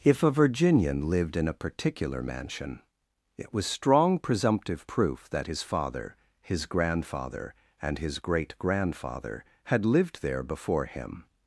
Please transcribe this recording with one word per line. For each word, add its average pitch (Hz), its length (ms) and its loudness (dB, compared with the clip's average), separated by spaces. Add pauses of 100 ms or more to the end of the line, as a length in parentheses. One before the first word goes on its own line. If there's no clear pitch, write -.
If 139 200 6
a 156 80 6
Virginian 127 760 4
lived 85 300 0
in 80 100 2
a 78 60 -2
particular 76 680 -4
mansion, 64 580 -10 (560)
it - 160 -12
was 101 140 -2
strong 160 500 4
presumptive 107 720 0
proof 80 440 0
that 73 180 -4
his 80 160 -6
father, 65 560 -6 (240)
his 82 240 -4
grandfather, 82 880 -2 (280)
and 73 160 -2
his 73 200 -4
great 82 420 -2
grandfather 69 880 -4 (200)
had 110 200 0
lived 165 380 2
there 65 180 -2
before 73 440 -2
him. 53 400 -12 (220)